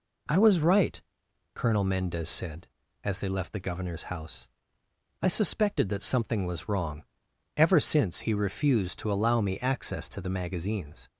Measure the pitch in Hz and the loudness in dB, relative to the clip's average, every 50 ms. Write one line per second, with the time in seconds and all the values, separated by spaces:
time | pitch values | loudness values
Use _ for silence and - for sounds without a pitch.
0 | _ _ _ _ _ - 143 185 220 220 190 170 147 165 190 208 156 82 - - | _ _ _ _ _ 0 2 4 6 6 4 4 4 4 4 4 2 0 -2 -10
1 | _ _ _ _ _ _ _ _ _ _ _ - - 120 110 104 98 95 95 92 | _ _ _ _ _ _ _ _ _ _ _ 0 2 2 4 4 2 2 2 0
2 | 92 90 85 87 80 - - - 95 82 78 82 - _ _ _ _ _ _ _ | 0 0 -2 -2 -2 0 -2 -2 -2 -4 -8 -10 -12 _ _ _ _ _ _ _
3 | - 104 95 - 104 95 95 95 92 - - 101 - 95 87 87 92 90 85 82 | -4 -4 -2 -2 -2 -2 -2 -2 -4 -4 -6 -6 -4 -4 -4 -2 -4 -4 -4 -6
4 | - - 90 80 80 - - - - _ _ _ _ _ _ _ _ _ _ _ | -6 -6 -6 -6 -6 -10 -12 -14 -16 _ _ _ _ _ _ _ _ _ _ _
5 | _ _ _ _ - 180 - - 208 - - - 214 202 - - 120 92 101 98 | _ _ _ _ 0 0 2 2 0 0 0 0 -2 0 2 0 0 0 0 -2
6 | - - - 123 113 - 120 104 95 87 87 82 - - 104 95 85 78 73 71 | 0 0 2 0 2 0 0 0 0 0 -2 -4 -2 -2 -2 0 0 -2 -4 -8
7 | - _ _ _ _ _ _ _ _ _ _ - 156 165 185 170 - - - 151 | -12 _ _ _ _ _ _ _ _ _ _ 2 2 4 4 2 4 4 4 2
8 | 120 90 - - - 120 107 101 104 95 - - - 143 131 110 95 85 - - | 2 2 -2 -4 -2 0 0 0 0 -2 -2 0 2 2 2 2 2 0 -4 -4
9 | - 107 101 98 107 117 120 117 101 98 95 - 123 131 135 - - - 92 80 | -2 -2 0 2 2 2 2 2 2 0 -2 -2 -2 -2 -2 0 -2 -4 -2 -4
10 | - - - 101 90 92 95 92 90 85 90 87 82 101 110 101 85 73 80 - | -6 -6 -6 -4 -4 -2 -2 -2 -2 -2 -4 -2 -2 -2 -2 -2 -4 -8 -12 -16
11 | - - _ | -18 -18 _